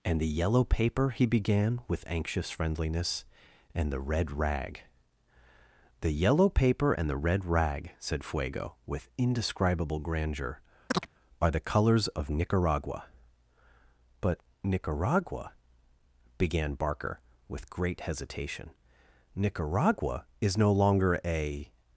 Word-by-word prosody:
"And 85 -3 +1
the 80 - 0
yellow 85 +11 +3
paper," 125 +4 +1
he 125 +1 +3
began, 110 0 +2
with 85 0 -3
anxious 80 -1 -3
friendliness, 80 +1 -2 0.5
"and 80 -4 -1
the 70 - -3
red 80 +3 -1
rag..." 75 -2 -3 1.2
"The 80 - +1
yellow 130 - +6
paper 140 -2 +4
and 80 -3 -1
the 70 - -2
red 85 +6 +1
rag," 80 -4 0
said - - -4
Fuego, - - -5
with - - -7
indescribable 90 - +1
grandeur, 80 -1 -4 0.8
"are - - +5
the - - -1
colours 110 0 +4
of 75 -1 -6
Nicaragua." 80 -1 0 1.1
"But - - 0 0.2
Nicaragua..." 95 -6 -1 0.8
began 80 -4 0
Barker, 65 - -4 0.3
with - - -10
great 90 0 -3
hesitation, - - -7 0.6
"Nicaragua 85 -9 0 0.2
is 100 0 +2
no 105 -2 +6
longer 100 -3 +4
a..." 75 -3 -3
85 Hz, 115 wpm, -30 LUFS, 75-105 Hz, 1.2 s, yellow